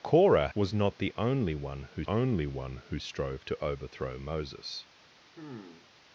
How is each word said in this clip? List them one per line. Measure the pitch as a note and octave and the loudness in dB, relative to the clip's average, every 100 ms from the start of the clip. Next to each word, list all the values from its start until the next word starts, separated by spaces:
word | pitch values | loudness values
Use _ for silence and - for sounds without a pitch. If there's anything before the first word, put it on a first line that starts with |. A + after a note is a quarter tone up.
Korah, | - D#3 G3 E2+ C#2+ | 6 6 8 8 4
was | - G2 | 2 2
not | G#2+ G2+ - | 4 2 2
the | F#2+ - | -4 0
only | A2+ C#3 F#2+ | 0 2 0
one | D2+ C#2+ C#2 C2+ | -2 -4 -8 -8
who | - - | -6 0
only | G#2+ C3 G2+ D2 | 0 2 0 0
one | C2+ C2 B1+ - | -4 -8 -10 -8
who | D2+ | -8
strove | - - C#2 C2+ | -6 -4 -4 -4
to | - - | -6 -4
overthrow | D2+ C#2 C#2 - C2 B1+ | -2 -4 -8 -8 -8 -6
Moses. | C2+ D#2+ C#2+ G1+ - - - - - - - E3 D3+ A#2+ F#2 E2 F2 - - | -6 -4 -6 -10 -14 -14 -16 -20 -20 -20 -20 -18 -14 -14 -14 -20 -20 -20 -20